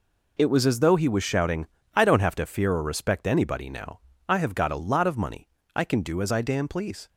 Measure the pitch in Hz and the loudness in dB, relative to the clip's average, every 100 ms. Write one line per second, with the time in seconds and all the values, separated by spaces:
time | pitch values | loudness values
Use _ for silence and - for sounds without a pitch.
0 | _ _ _ - 147 135 127 120 156 180 | _ _ _ 0 2 4 2 4 4 4
1 | 151 104 - 98 85 82 78 _ _ - | 2 0 0 0 0 -2 -6 _ _ 2
2 | 214 127 95 - 78 - 98 87 76 78 | 4 4 2 0 -6 -2 0 0 -2 -4
3 | - 98 95 143 87 67 65 131 - - | -2 -2 0 0 0 -4 -8 -10 -12 -16
4 | - _ - 190 151 92 78 73 85 143 | -20 _ -4 -2 -2 -2 -2 -2 -2 0
5 | 180 131 78 50 _ _ _ - 165 117 | 0 -2 -6 -6 _ _ _ -6 -2 -2
6 | 82 85 101 117 117 135 143 180 208 - | -2 -4 -2 -2 -2 -4 -4 -6 -8 -12
7 | - | -16